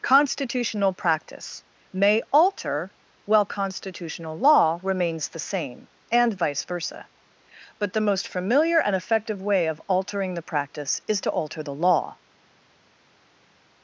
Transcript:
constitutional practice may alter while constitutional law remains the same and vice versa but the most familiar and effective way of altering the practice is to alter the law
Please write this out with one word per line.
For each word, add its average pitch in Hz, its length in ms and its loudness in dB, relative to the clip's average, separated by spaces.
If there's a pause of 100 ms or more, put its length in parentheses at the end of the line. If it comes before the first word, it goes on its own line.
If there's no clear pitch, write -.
constitutional 247 920 0
practice - 680 -4 (300)
may 202 300 2 (100)
alter 190 580 2 (340)
while 208 200 4
constitutional 180 880 -6
law 180 460 4
remains 180 460 0
the - 100 -12
same 131 520 -6 (220)
and 240 220 4
vice 156 320 -4
versa - 420 -8 (680)
but 202 160 -4
the 214 80 0
most 202 260 0
familiar 277 540 2
and 196 140 0
effective 214 480 -2
way 196 240 2
of 156 200 -4
altering 190 460 0
the 170 80 -4
practice 147 680 -4
is 208 140 -2
to - 80 -2
alter 160 320 -4
the 143 140 -6
law 165 420 2 (1700)